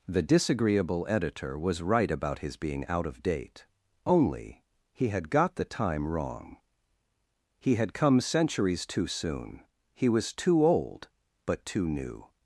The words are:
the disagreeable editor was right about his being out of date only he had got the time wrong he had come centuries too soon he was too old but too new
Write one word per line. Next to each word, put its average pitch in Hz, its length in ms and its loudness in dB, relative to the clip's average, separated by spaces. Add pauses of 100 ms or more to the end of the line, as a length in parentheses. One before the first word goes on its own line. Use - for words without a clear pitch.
the 90 140 2
disagreeable 104 840 2
editor 76 500 -2
was 85 240 -2
right 98 280 2
about 73 300 -2
his 71 180 -8
being 69 300 -4
out 85 180 -2
of 73 180 -10
date 78 420 -4 (400)
only 87 580 0 (280)
he 123 180 -2
had 90 200 -4
got 160 260 2
the 85 100 -2
time 76 420 -2
wrong 69 500 -6 (1000)
he 131 160 2
had 107 180 0
come 135 260 6
centuries 117 680 0
too - 220 -2
soon 64 560 -6 (300)
he 127 160 0
was 110 240 0
too 160 320 4
old 71 420 0 (380)
but 90 200 -4
too 95 220 -2
new 64 400 -6 (180)